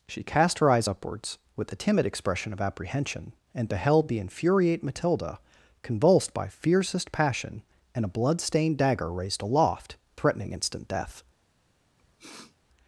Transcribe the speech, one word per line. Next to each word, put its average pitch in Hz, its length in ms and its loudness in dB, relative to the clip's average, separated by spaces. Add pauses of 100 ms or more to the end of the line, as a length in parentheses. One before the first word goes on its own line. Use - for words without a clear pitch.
She - 160 -10
cast 165 360 2
her 147 120 6
eyes 117 180 2
upwards, - 520 -8 (180)
with 110 160 -6
a - 40 -10
timid 202 280 2
expression 101 480 -4
of 95 80 -6
apprehension, 98 720 -6 (200)
and 113 140 -4
beheld 143 400 4
the 117 120 -2
infuriate 170 640 0
Matilda 127 580 -2 (420)
convulsed 143 500 4
by 98 160 -6
fiercest 180 640 0
passion, - 540 -2 (320)
and 117 80 0
a 92 100 -4
blood 135 260 2
stained 156 380 0
dagger 131 340 2
raised 98 320 -6
aloft, 113 540 0 (220)
threatening - 340 0
instant - 360 -8
death. - 360 -8 (1600)